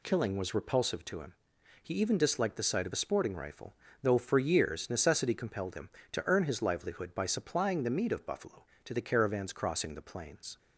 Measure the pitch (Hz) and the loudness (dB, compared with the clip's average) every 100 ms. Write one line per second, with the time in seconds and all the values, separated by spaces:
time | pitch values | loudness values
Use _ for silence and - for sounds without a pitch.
0 | - 180 113 98 92 107 - 131 120 85 | 0 2 2 0 -2 -2 0 0 0 -4
1 | - 87 71 _ _ _ _ - - 180 | -8 -10 -10 _ _ _ _ -20 -6 -2
2 | 214 202 147 - 110 - 104 101 92 - | 2 4 2 2 -2 0 -2 0 -2 -4
3 | - 202 131 87 73 - - _ - - | 0 0 0 -2 -8 -10 -16 _ -20 -2
4 | 131 123 - 139 135 175 110 - - 120 | 4 4 4 2 6 4 4 0 -4 2
5 | 170 156 127 110 113 - 92 - 76 - | 4 4 0 -2 -4 -6 -6 -6 -14 -18
6 | - - - 190 151 113 101 87 - - | -8 -4 2 2 2 0 0 0 -4 -8
7 | 87 - 95 - - 170 196 180 117 143 | -8 -4 -2 -4 -4 -2 0 0 0 -2
8 | 226 82 - - - - _ _ - 120 | -2 -2 -4 -10 -10 -20 _ _ -6 -6
9 | - 123 107 104 95 - 92 80 80 76 | 2 4 4 0 -6 -4 -4 -2 -6 -10
10 | - 92 80 76 - - _ | -12 -12 -12 -14 -16 -18 _